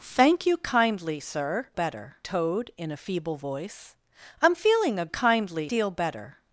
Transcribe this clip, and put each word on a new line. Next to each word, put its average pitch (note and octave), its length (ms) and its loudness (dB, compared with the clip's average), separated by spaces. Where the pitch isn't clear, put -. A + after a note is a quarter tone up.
"Thank D4+ 440 4
you F4 100 2
kindly, G3+ 600 0
Sir," D#3 520 -4
better C#3+ 520 -6
Toad F3+ 520 -2
in E3 140 -8
a D3 60 -6
feeble E3 400 -6
voice, C#3 600 -10
"I'm E4+ 140 6
feeling G#4+ 420 2
a E3+ 80 -2
kindly G3 640 0
deal G#3+ 240 0
better!" C#3 460 -6